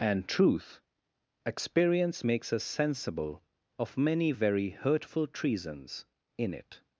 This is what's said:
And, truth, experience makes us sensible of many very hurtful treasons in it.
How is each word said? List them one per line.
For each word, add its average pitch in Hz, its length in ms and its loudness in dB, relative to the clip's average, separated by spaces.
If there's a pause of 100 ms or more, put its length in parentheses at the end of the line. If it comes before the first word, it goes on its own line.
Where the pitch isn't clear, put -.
And, 101 260 2
truth, - 540 2 (640)
experience 175 800 2
makes 117 300 0
us 110 100 -2
sensible 82 760 -4 (360)
of 120 200 -4
many 160 340 2
very 101 400 2
hurtful 151 560 -2
treasons 85 800 -6 (340)
in 104 160 -2
it. - 280 -14 (180)